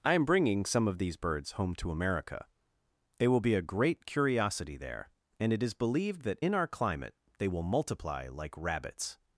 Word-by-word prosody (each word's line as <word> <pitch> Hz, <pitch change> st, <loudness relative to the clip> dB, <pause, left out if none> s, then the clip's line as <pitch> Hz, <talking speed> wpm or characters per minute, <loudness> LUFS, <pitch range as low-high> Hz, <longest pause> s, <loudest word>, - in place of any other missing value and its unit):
I 160 Hz, -, +6 dB
am 165 Hz, -4 st, +5 dB
bringing 110 Hz, -, +4 dB
some 115 Hz, +1 st, +3 dB
of 95 Hz, -3 st, -1 dB
these 90 Hz, -3 st, -2 dB
birds 75 Hz, -4 st, -3 dB
home 95 Hz, -3 st, -2 dB
to 85 Hz, -, -5 dB
America. 90 Hz, 0 st, -2 dB, 0.7 s
They 120 Hz, -, +5 dB
will 125 Hz, 0 st, +6 dB
be 115 Hz, 0 st, +3 dB
a 95 Hz, -, +3 dB
great 115 Hz, -, +1 dB
curiosity 115 Hz, -, +1 dB
there, 70 Hz, -, -10 dB, 0.3 s
and 110 Hz, +1 st, +2 dB
it 110 Hz, -, 0 dB
is 120 Hz, -4 st, 0 dB
believed 155 Hz, -, 0 dB
that -, -, -2 dB
in 175 Hz, +6 st, +1 dB
our 170 Hz, -5 st, +2 dB
climate 80 Hz, -, -3 dB, 0.2 s
they 100 Hz, -, +1 dB
will 85 Hz, -2 st, -3 dB
multiply 65 Hz, -6 st, -2 dB
like 75 Hz, +4 st, -10 dB
rabbits. -, -, -4 dB
105 Hz, 190 wpm, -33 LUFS, 85-130 Hz, 0.7 s, I